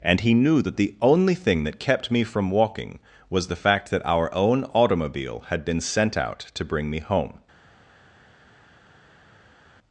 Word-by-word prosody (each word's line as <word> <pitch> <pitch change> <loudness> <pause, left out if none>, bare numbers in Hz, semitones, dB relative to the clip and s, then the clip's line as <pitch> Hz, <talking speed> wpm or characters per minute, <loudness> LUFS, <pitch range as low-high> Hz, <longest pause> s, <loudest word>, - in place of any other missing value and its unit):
And 90 +3 +3
he 115 +1 +3
knew 135 +7 +5
that - - -6
the 100 -1 0
only 175 +9 +5
thing 95 - 0
that 75 - -7
kept - - -1
me 120 -1 +2
from 105 -4 -3
walking 110 +2 -1 0.3
was 95 -1 -1
the 85 - -5
fact 100 +2 +1
that - - -2
our 85 -1 0
own 115 +9 +2
automobile 80 - 0
had - - -4
been 85 -1 -3
sent 110 +4 0
out - - -5
to - - -5
bring 75 -1 -4
me 75 +1 -5
home. 75 - -3
100 Hz, 165 wpm, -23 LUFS, 85-115 Hz, 0.3 s, knew